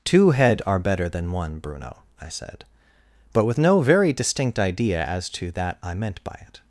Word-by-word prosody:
Two 185 +1 +6
head 130 -6 +3
are 95 0 0
better 90 -1 -2
than 85 0 -7
one, 85 -4 -7
Bruno," 70 -5 -14 0.2
I - - -16
said, - - -12 0.7
but 110 -2 +3
with 120 +1 -2
no 180 +5 +5
very 165 +5 +5
distinct 125 -2 -2
idea 95 -2 -1
as 90 0 -6
to 90 -1 -8
that 90 0 -6
I 90 - -9
meant 95 -1 -7
by - - -12
it. - - -23
95 Hz, 195 wpm, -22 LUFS, 90-125 Hz, 0.7 s, Two